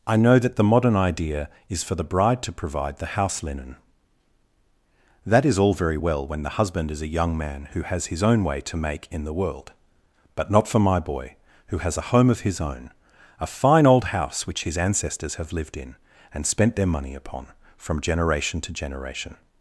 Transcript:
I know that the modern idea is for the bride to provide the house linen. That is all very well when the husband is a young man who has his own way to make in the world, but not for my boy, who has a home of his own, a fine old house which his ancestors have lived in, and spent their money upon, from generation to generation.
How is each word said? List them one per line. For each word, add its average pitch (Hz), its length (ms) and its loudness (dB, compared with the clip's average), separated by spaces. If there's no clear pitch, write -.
I 113 80 4
know 120 240 8
that 120 160 0
the 110 80 2
modern 113 320 4
idea 82 520 0
is 87 140 -6
for - 100 -6
the 85 100 -4
bride 104 400 2
to - 80 -8
provide 71 460 -6
the - 160 -10
house 98 300 -4
linen. 67 320 -8
That 117 180 6
is 110 140 4
all 98 160 6
very 80 220 0
well 76 300 -2
when 76 180 -6
the 71 140 -6
husband 87 320 -2
is 76 120 -8
a 78 160 -4
young 85 200 0
man 71 360 -6
who 87 80 -4
has 87 260 -6
his 85 160 -4
own 110 220 4
way 69 180 -2
to - 140 -8
make 76 340 -4
in 78 140 -6
the 78 80 -6
world, 78 400 -6
but - 160 -4
not 107 180 6
for 117 100 2
my 95 200 4
boy, 69 380 -6
who 90 100 -4
has 82 180 -2
a - 160 -4
home 123 160 6
of 117 120 2
his 92 200 -4
own, 65 300 -8
a 82 60 -4
fine 151 400 4
old 127 180 6
house - 420 -4
which - 180 -8
his 82 120 -4
ancestors 85 600 -2
have 80 160 -8
lived 80 260 -6
in, 64 160 -14
and 76 120 -8
spent - 300 2
their 98 120 2
money 69 280 -2
upon, 67 320 -12
from 78 200 -4
generation 80 640 0
to 82 120 -12
generation. 67 640 -10